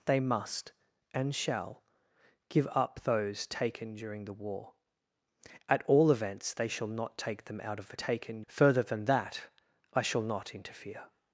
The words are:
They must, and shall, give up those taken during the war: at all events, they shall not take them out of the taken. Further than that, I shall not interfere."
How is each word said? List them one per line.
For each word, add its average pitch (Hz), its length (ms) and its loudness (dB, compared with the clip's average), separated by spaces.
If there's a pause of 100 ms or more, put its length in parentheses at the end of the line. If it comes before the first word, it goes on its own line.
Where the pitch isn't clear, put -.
They 135 140 4
must, 123 520 -2 (420)
and 139 220 -2
shall, 104 480 -4 (680)
give 143 220 4
up - 300 0
those 104 460 0
taken 113 460 -4
during 104 320 -8
the 101 80 -10
war: 101 400 -8 (960)
at 139 180 4
all 151 240 8
events, 104 420 0
they 117 140 -2
shall 110 200 -4
not 113 300 -6
take - 280 -6
them 107 160 -8
out 107 180 -6
of 98 100 -14
the - 80 -14
taken. 113 520 -4
Further 135 360 6
than 107 240 -2
that, 123 420 0 (440)
I 127 100 2
shall 113 200 0
not 110 320 -6
interfere." - 540 -14 (260)